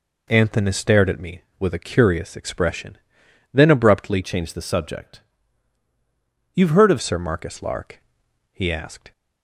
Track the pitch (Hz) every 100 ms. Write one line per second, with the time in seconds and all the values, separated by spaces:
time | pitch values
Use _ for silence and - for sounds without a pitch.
0 | _ _ _ 113 110 117 98 95 - 107
1 | 95 - 85 85 _ _ 92 82 - -
2 | 110 82 - - - - 85 - - -
3 | _ _ _ _ _ 123 156 139 110 98
4 | - 98 - 92 82 - - 92 76 -
5 | - - _ _ _ _ _ _ _ _
6 | _ _ _ _ _ - 180 160 214 139
7 | - 87 87 80 - - - 58 - -
8 | _ _ _ _ _ _ 90 80 - -
9 | - _ _ _